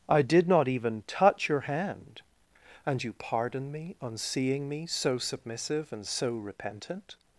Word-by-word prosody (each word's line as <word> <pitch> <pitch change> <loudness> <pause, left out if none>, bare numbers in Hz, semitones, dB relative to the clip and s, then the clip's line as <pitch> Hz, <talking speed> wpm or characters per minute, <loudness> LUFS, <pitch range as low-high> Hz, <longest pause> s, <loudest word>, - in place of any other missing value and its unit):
I 150 - +8
did 170 +6 +6
not 165 -7 +6
even 115 -4 -1
touch 195 +2 +5
your 145 -3 +1
hand, 140 +2 -5 0.6
and 135 -5 -1
you 115 -3 -6
pardon 125 +4 -3
me 160 +6 -10
on 120 -4 -8
seeing 135 +4 -1
me 145 +3 -6
so 130 -6 +1
submissive 130 +6 -4
and 105 -4 -9
so 120 +6 -1
repentant." 105 - -9
135 Hz, 155 wpm, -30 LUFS, 115-150 Hz, 0.6 s, I